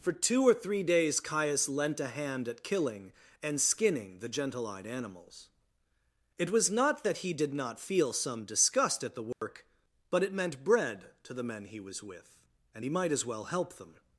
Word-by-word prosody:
For 180 - -1
two 250 +9 +3
or 235 - +9
three 200 +1 -3
days 170 -4 +4
Caius 150 -3 +1
lent 145 +2 -1
a 145 - -2
hand 135 -3 -5
at 120 - -8
killing 105 - -3 0.3
and 145 -2 -1
skinning 130 - +3
the 115 +4 -9
gentle 125 -2 -4
eyed 100 -1 -10
animals. 110 -7 -11 0.9
It 175 0 0
was 225 -1 +5
not 290 +6 +2
that - - 0
he 180 -2 -4
did 150 -3 -1
not 130 -5 -5
feel 190 -2 +1
some 120 -7 -2
disgust 100 - +4
at - - -6
the - - -9
work; - - -9 0.4
but 180 +1 +2
it 195 0 -1
meant 175 -8 -4
bread - - +2
to - - -14
the 125 - -6
men 110 -4 -8
he 110 +1 -13
was 95 -2 -10
with, - - -18 0.3
and 110 - -12
he 130 - -5
might 170 +1 0
as 135 -4 +1
well 110 -3 -6
help 175 0 -3
them. 80 -5 -19
145 Hz, 200 wpm, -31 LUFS, 115-180 Hz, 0.9 s, or